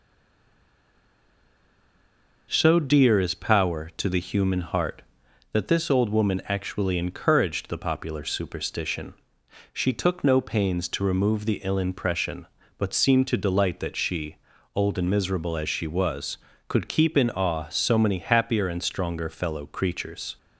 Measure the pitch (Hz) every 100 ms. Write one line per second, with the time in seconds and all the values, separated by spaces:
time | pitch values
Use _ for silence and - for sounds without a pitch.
0 | _ _ _ _ _ _ _ _ _ _
1 | _ _ _ _ _ _ _ _ _ _
2 | _ _ _ _ _ - 160 170 139 147
3 | 127 104 90 - - 107 92 80 80 -
4 | 95 90 - 104 95 92 82 92 80 -
5 | - _ _ _ _ 131 135 165 - 131
6 | 113 107 104 95 - 101 - - 95 90
7 | 90 - - 151 92 - - 82 87 80
8 | 80 78 78 - 82 82 - - 80 -
9 | - - _ _ _ - - - - 120
10 | 180 180 - 131 - 110 98 87 - -
11 | 98 95 101 110 107 104 95 98 92 90
12 | 92 85 - 78 85 _ _ _ 98 -
13 | - 131 131 104 98 95 98 87 76 -
14 | - 87 76 - _ _ _ - 101 92
15 | 87 101 92 92 82 82 78 - 80 85
16 | 90 69 - - _ _ _ 117 - -
17 | 156 147 120 95 92 80 76 - - 110
18 | 110 92 - 117 - 110 92 87 - -
19 | 87 82 80 - 85 76 71 - 95 87
20 | 82 82 - - _